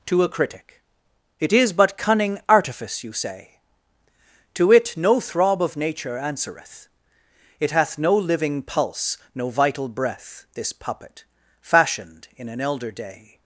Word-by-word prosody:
TO 180 -1 +3
A 175 - 0
CRITIC" - - -5 0.6
It 155 +6 -1
is 240 -1 +6
but 195 +2 +4
cunning 210 -2 +1
artifice," 130 - +3
you 115 -2 -12
say?" 95 -2 -7 1.0
To 175 +6 +5
it 235 -5 +6
no 220 +9 +3
throb 185 +1 +1
of 165 -3 -2
nature 150 -5 -5
answereth? 145 0 -7 0.7
It 150 - 0
hath 160 -2 +1
no 165 +7 +3
living 160 -7 -1
pulse, - - -2 0.2
no 125 -1 -5
vital 140 +2 0
breath, 125 -1 -7
This - - -5
puppet, - - -11 0.4
fashioned 105 - +2
in 125 -2 -12
an 115 +2 -10
elder 135 -4 -4
day. 110 +2 -15
150 Hz, 145 wpm, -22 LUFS, 125-185 Hz, 1.0 s, is